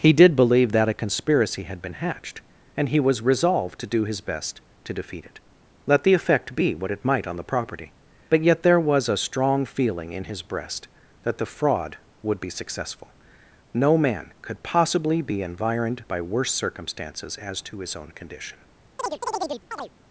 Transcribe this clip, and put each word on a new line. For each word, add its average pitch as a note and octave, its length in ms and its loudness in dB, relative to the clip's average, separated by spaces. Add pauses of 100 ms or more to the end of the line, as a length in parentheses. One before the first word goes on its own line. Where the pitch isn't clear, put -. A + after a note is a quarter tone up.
He D#3 120 8
did E3 220 8
believe B2 360 6
that A2 180 4
a A2 60 -2
conspiracy A2+ 680 0
had F#2 180 -10
been F2 220 -10
hatched, - 400 -8 (340)
and D3 140 -2
he D3+ 100 2
was C3 220 2
resolved B2+ 580 0
to - 80 -6
do A2 160 0
his G#2 160 -4
best - 400 -8 (260)
to G2 100 -8
defeat F2+ 320 -10
it, - 120 -20 (460)
let C#3 200 2
the F#3+ 100 8
effect - 400 0
be D3+ 180 0
what F2 160 -6
it G2 160 -6
might B2+ 220 0
on F2 80 -8
the E2+ 80 -8
property; A2 500 -6 (340)
but D#3+ 140 4
yet E3 220 4
there F3 160 8
was C#3+ 280 2
a G#2+ 80 2
strong C3+ 480 0
feeling F2+ 480 -2
in F#2+ 120 -8
his F#2+ 180 -8
breast - 460 -8 (340)
that A#2 160 -2
the A2+ 80 -2
fraud F#2+ 540 -2 (240)
would G#2+ 160 0
be F2+ 100 -8
successful. - 600 -10 (640)
No C#3 200 4
man B2+ 460 -2
could - 220 -10
possibly D#3+ 580 0
be G#2 220 -4
environed A2+ 640 -4
by F2 140 -4
worse G#2+ 320 -2
circumstances E2 840 -8
as G2 280 -10
to G#2 160 -14
his F2+ 140 -10
own D#2 180 -14
condition. - 460 -16 (1500)